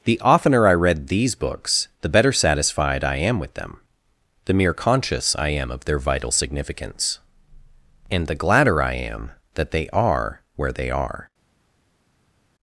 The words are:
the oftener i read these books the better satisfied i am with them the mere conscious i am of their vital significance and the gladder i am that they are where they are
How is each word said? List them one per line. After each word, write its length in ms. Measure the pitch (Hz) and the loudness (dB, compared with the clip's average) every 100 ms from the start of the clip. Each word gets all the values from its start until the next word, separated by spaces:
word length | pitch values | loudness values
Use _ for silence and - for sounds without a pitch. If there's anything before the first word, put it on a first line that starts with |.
the 160 | - 117 | 0 0
oftener 460 | 127 165 156 127 107 | 4 4 4 6 6
i 60 | |
read 360 | 87 87 80 67 | 6 4 0 -2
these 260 | 95 127 | 0 0
books 520 | - 67 - - - - _ | -2 -6 -6 -4 -4 -4 _
the 80 | 82 | 2
better 220 | 104 131 | 4 4
satisfied 720 | - 80 73 71 - 71 67 | 2 2 2 0 0 -2 0
i 140 | 69 69 | -2 -2
am 220 | 85 117 | -2 -2
with 140 | 73 | -6
them 280 | - - - _ _ _ _ _ _ | -12 -16 -18 _ _ _ _ _ _
the 80 | - | 0
mere 200 | 95 90 | 2 2
conscious 640 | 78 110 131 - 67 - | 2 0 0 0 -4 -2
i 140 | - 76 | -2 -2
am 240 | 73 64 | -2 -4
of 120 | 64 | -6
their 140 | - 73 | -2 -2
vital 320 | 69 67 60 | 0 -2 -2
significance 880 | - - 73 71 - 50 - - - _ _ _ - - - _ _ - | -4 -4 -6 -8 -10 -12 -6 -6 -6 _ _ _ -20 -20 -20 _ _ -6
and 200 | 90 80 | -4 -2
the 80 | 76 | -2
gladder 440 | 82 117 147 78 | 2 4 4 2
i 120 | 65 | 0
am 400 | 62 58 55 55 - _ | -4 -8 -10 -14 -16 _
that 180 | - 80 | -6 -4
they 160 | 82 78 | -4 -2
are 520 | 95 113 67 53 - _ | 0 2 0 -2 -8 _
where 160 | - 69 | -6 -4
they 180 | 64 64 | -4 -4
are 400 | 67 60 - - _ _ _ _ _ _ _ _ _ _ _ _ _ | -2 -4 -8 -16 _ _ _ _ _ _ _ _ _ _ _ _ _